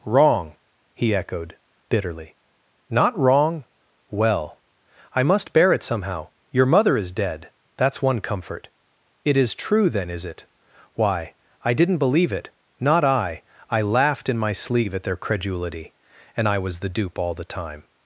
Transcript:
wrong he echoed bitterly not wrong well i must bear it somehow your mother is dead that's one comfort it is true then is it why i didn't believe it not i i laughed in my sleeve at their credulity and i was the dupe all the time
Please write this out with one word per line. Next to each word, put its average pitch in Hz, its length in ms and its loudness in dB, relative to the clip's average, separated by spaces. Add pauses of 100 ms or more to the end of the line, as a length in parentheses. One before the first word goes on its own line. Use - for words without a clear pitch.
wrong 113 520 2 (400)
he 110 180 0
echoed 87 440 -4 (320)
bitterly 87 460 -4 (540)
not 170 260 2
wrong 147 500 2 (440)
well 101 500 0 (540)
i 131 80 0
must 175 320 0
bear 175 200 6
it 127 100 -2
somehow 90 460 -4 (200)
your 127 160 4
mother 165 320 4
is 92 140 -4
dead 90 400 -6 (260)
that's 135 240 0
one 127 180 0
comfort - 500 -8 (540)
it 143 140 2
is 127 160 2
true 208 380 0
then 95 180 -4
is 87 160 -6
it 82 220 -12 (480)
why 95 400 -2 (280)
i 120 120 0
didn't 170 240 2
believe 139 320 2
it 92 180 -8 (300)
not 151 240 2
i 110 400 -2 (260)
i 110 140 0
laughed 127 440 0
in 120 120 -2
my 107 140 0
sleeve 110 420 -2
at 95 80 -6
their 92 140 -4
credulity 87 760 -6 (420)
and 110 140 0
i 101 80 2
was 92 220 -4
the 101 100 -4
dupe 92 300 -4
all 87 160 -4
the 85 100 -10
time 76 380 -10 (220)